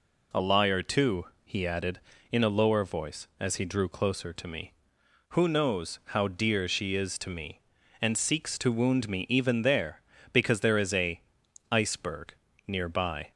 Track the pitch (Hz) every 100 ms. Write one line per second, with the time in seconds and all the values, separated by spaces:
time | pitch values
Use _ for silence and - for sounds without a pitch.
0 | _ _ _ 104 95 98 101 92 - -
1 | 139 92 - _ _ 104 90 85 90 90
2 | - - _ 120 113 101 110 107 98 82
3 | 76 - - _ 98 - 92 101 92 -
4 | 101 95 87 - 90 80 98 _ _ _
5 | _ _ _ - 175 156 143 95 82 -
6 | - 110 101 90 110 104 90 - 98 95
7 | 95 - - 85 78 - _ _ _ _
8 | 113 113 - 156 - - 131 113 123 131
9 | 107 95 - 127 127 117 123 139 78 -
10 | _ - - 127 - 113 113 107 98 98
11 | 87 85 _ _ _ - _ 113 107 -
12 | 87 78 - _ _ _ - 98 87 85
13 | 90 76 -